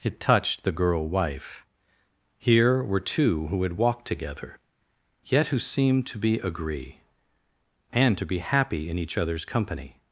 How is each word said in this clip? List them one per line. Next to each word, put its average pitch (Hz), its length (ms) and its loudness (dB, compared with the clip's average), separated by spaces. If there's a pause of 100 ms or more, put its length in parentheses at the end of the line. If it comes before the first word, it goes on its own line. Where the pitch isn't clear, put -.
It - 180 -4
touched - 440 2
the 95 80 0
girl 85 360 0
wife. 80 580 -4 (720)
Here 123 460 4
were 98 160 0
two 90 500 0
who 92 160 0
had 90 160 -2
walked 120 280 0
together, - 540 -8 (680)
yet 143 220 2
who 131 120 0
seemed 131 480 2
to - 120 -10
be 110 200 2
agree, 78 640 -6 (920)
and 117 260 4
to - 80 -4
be 90 120 -4
happy 87 520 -2
in 85 100 -2
each 82 180 -4
other's 82 280 -2
company. 76 520 -4 (140)